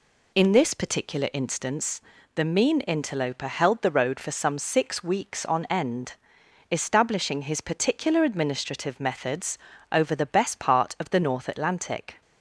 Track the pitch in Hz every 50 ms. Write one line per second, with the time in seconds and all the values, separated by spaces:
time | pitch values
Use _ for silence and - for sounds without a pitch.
0 | _ _ _ _ _ _ _ 196 190 190 196 240 320 - - - - - - -
1 | - - - 143 139 - - 143 131 113 - - - 131 135 156 - - - -
2 | _ - - - _ _ _ - 160 160 165 190 233 294 320 285 - - 160 151
3 | 139 - 139 135 127 123 127 - 139 131 - - 170 185 226 220 - 185 143 143
4 | 123 127 135 - - 151 - - - 151 143 143 - - - 262 262 - - -
5 | - 170 185 202 - _ - - - - 160 165 175 - 180 190 151 123 117 123
6 | 123 - - _ _ _ _ _ _ _ _ _ _ _ 170 165 - - - 214
7 | 240 226 220 180 - - 147 143 139 143 156 - - - 165 - - - - -
8 | - 320 311 330 320 285 208 170 156 147 139 - - - 143 - - 143 127 -
9 | 139 131 - - - 127 139 175 - - - - - - - - - _ - 156
10 | 160 - 160 143 151 - - 190 247 - - _ - - 131 127 - - - _
11 | - - - 185 175 143 127 131 - - - - 147 170 185 170 - - 131 -
12 | _ - - - _ _ _ _